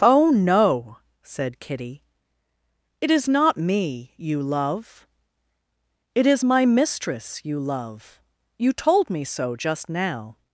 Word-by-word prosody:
"Oh, 290 +6 +7
no," 180 - +3 0.2
said 130 -3 -7
Kitty, 130 -1 -10 1.0
"it 315 - +1
is 300 -4 +3
not 295 +4 +4
me 160 -9 -3
you 155 -3 -4
love! 145 +9 -4 1.1
It 255 +2 +3
is 275 -2 +4
my 255 0 +4
mistress 245 - 0
you 150 -1 -5
love; 120 -6 -8 0.4
you 250 +3 +2
told 355 +7 +2
me 155 -6 -4
so 125 -2 -5
just 155 +6 -4
now." 150 - -5
165 Hz, 125 wpm, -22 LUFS, -, 1.1 s, Oh